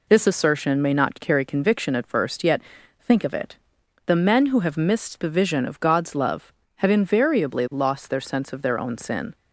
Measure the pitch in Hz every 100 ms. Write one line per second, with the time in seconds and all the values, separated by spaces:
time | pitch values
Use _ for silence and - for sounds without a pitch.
0 | _ 220 - - 156 147 147 139 143 143
1 | 139 - - 143 135 143 156 233 - 123
2 | - 117 135 - 165 147 - - - _
3 | - 233 - 80 - - _ _ _ _
4 | - 170 180 240 285 262 170 156 165 226
5 | - - 165 165 190 147 131 151 165 165
6 | 165 143 127 78 - _ _ _ 190 208
7 | 196 214 294 277 143 127 123 139 135 135
8 | - 135 - 135 139 135 135 120 123 117
9 | - 104 76 - _